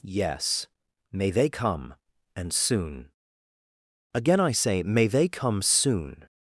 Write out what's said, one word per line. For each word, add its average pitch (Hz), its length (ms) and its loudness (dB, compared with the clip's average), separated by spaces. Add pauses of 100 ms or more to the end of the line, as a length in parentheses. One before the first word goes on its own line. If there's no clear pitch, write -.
Yes, 92 600 -4 (460)
may 98 180 0
they 120 200 2
come, 78 440 -4 (420)
and 87 160 -6
soon. 76 580 -2 (1040)
Again 151 260 4
I 170 120 2
say, 98 300 2
May 110 260 4
they 139 200 2
come 110 340 -2
soon! - 680 0 (140)